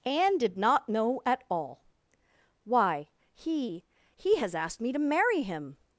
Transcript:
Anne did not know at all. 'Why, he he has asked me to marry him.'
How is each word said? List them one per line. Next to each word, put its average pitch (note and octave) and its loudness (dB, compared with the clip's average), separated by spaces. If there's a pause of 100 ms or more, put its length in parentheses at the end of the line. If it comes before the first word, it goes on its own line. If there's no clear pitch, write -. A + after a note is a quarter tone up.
Anne F4 2
did G3 -2
not A3+ 2
know A3+ 0
at B3+ 0
all. D3+ -4 (800)
'Why, G3 2 (280)
he B3+ -4 (320)
he G4+ 2
has F#3+ -2
asked E3 -6
me A#3+ -2
to D4 -2
marry E4 2
him.' D3+ -6 (240)